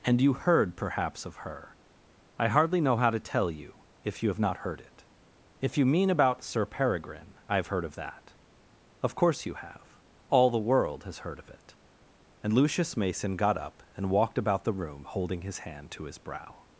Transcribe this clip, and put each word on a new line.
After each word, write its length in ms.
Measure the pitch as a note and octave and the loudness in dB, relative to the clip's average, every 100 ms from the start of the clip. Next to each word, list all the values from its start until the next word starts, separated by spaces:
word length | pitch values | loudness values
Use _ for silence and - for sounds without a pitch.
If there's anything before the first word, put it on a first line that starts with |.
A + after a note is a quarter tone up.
"And 180 | - A#2+ | 2 4
you 120 | C#3 | 4
heard 440 | B2+ - D#3+ G2 - | 4 2 4 2 -2
perhaps 480 | F#2+ G2 E2+ - | -4 -2 -4 -6
of 120 | F2 - | -14 -12
her. 400 | - D2 - - _ _ _ _ _ - | -12 -12 -16 -20 _ _ _ _ _ -2
I 100 | A2+ | 2
hardly 340 | B2 D#3+ F3+ | 4 2 2
know 160 | C#3+ A#2 | 2 4
how 140 | A#2+ | 2
to 80 | A2 | 0
tell 320 | - B2+ F#2 | -2 -2 0
you, 340 | D#2 D2+ - _ _ | -4 -12 -18 _ _
if 220 | G#2+ - | -8 -2
you 60 | A2 | -2
have 100 | F#2 | 0
not 260 | G2+ F2+ | -2 -2
heard 160 | F#2+ D#2 | -6 -8
it." 240 | - - - _ _ _ _ _ | -14 -20 -20 _ _ _ _ _
"If 160 | C3+ D3 | -2 2
you 100 | C3 | 4
mean 220 | D#3+ F#3+ | 4 4
about 360 | E3 C3 - | 4 4 2
Sir 220 | - A#2 G2+ | -4 -2 -2
Peregrine, 680 | - C3 F2 E2 D#2 E2 - - | 0 0 0 -4 -16 -18 -20 -2
I 80 | G2+ | -2
have 120 | F2+ | 0
heard 160 | F#2+ | -4
of 120 | E2 | -4
that." 420 | C#2 D2 - - - - _ _ _ _ _ | -8 -12 -12 -20 -20 -20 _ _ _ _ _
"Of 140 | B2+ - | -4 2
course 300 | F3 D3+ - | 2 2 -8
you 80 | |
have. 460 | D#2+ E2+ - - - _ - - | -10 -12 -18 -20 -20 _ -20 2
All 220 | C3+ B2+ | 4 6
the 80 | A#2 | 2
world 460 | G#2+ C3 E2+ D2 | 2 2 2 -4
has 160 | G2 - | -10 -10
heard 200 | F2 C#2+ | -10 -10
of 80 | - | -14
it." 300 | - - - _ _ _ _ _ _ | -20 -20 -20 _ _ _ _ _ _
And 80 | G#2 | 2
Lucius 460 | A2+ D3 - E3 - | 4 4 2 -2 0
Mason 400 | A2+ A2 G2+ F#2 | 0 0 -4 0
got 180 | G#2 G#2+ | 0 0
up 260 | D2 - - - | -4 -12 -18 -6
and 140 | G2 | 0
walked 280 | G2 A2 - | 2 2 0
about 280 | G#2+ G2 - | 0 0 -2
the 80 | |
room 320 | F#2+ D#2+ C#2+ - | -4 -6 -10 -8
holding 360 | G2+ F2+ F2+ | -4 -4 -4
his 180 | F#2+ - | -6 -10
hand 300 | F2 D2+ D2 | -12 -14 -14
to 120 | - | -12
his 140 | D2+ - | -12 -12
brow. 480 | - D2 E2+ - - | -12 -12 -14 -20 -20